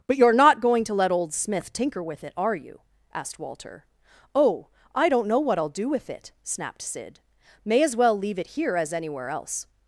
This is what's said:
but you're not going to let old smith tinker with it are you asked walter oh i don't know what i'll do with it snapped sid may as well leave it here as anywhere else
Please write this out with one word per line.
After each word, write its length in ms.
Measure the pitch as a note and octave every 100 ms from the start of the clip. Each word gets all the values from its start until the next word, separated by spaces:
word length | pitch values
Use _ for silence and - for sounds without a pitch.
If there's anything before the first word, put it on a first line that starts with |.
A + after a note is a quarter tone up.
| -
but 120 | C#4
you're 160 | A#3+
not 280 | A3+ D4 B3+
going 240 | A#3+ A#3
to 100 | A3
let 160 | G3+ F#3
old 220 | F3 E3
smith 400 | - - F#3 -
tinker 300 | - C#4 F#3
with 200 | E3 D3
it 100 | D3 -
are 180 | G3+
you 260 | F#3+ B2 G#2 _ _ _
asked 260 | - E3+ -
walter 460 | C#3 B2+ - - _ _ _ _ _
oh 320 | C4+ C#4 D3+ - _ _
i 140 | B3+ E4
don't 180 | B3 G#3
know 120 | A#3+
what 200 | D4 F3+
i'll 100 | D#3
do 200 | D3 A#3+
with 200 | C#4+ -
it 240 | C3+ - _
snapped 380 | - - D3 -
sid 400 | - C3 F2+ - _ _ _ _
may 180 | G#3 A#3
as 120 | D#4
well 220 | A#3 A#3+ G#3
leave 220 | G3+ F#3
it 100 | E3+
here 280 | - D#4 F3
as 160 | D3+
anywhere 360 | E3 D#3+ C#3 B2+
else 380 | D3 - - - _